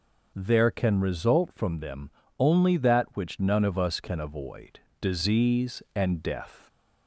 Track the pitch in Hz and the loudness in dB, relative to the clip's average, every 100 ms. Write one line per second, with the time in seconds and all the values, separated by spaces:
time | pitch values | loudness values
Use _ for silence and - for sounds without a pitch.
0 | _ _ _ 98 95 113 117 - 117 101 | _ _ _ -10 0 4 4 2 2 2
1 | 95 85 117 147 180 - 98 82 73 67 | 2 0 2 2 0 -4 -4 -4 -8 -10
2 | 71 _ _ - 135 175 180 175 123 120 | -12 _ _ 0 2 4 4 4 4 2
3 | - - 87 - 95 104 104 90 90 - | 0 -6 -8 -2 0 2 2 0 -2 -4
4 | - 85 76 73 65 50 53 - _ _ | -6 -6 -6 -8 -10 -14 -20 -20 _ _
5 | 98 90 90 110 120 120 123 - - 101 | -4 -2 0 2 2 0 -4 -10 -10 -2
6 | 95 85 80 65 - - - _ _ _ | -2 -2 -4 -8 -10 -20 -20 _ _ _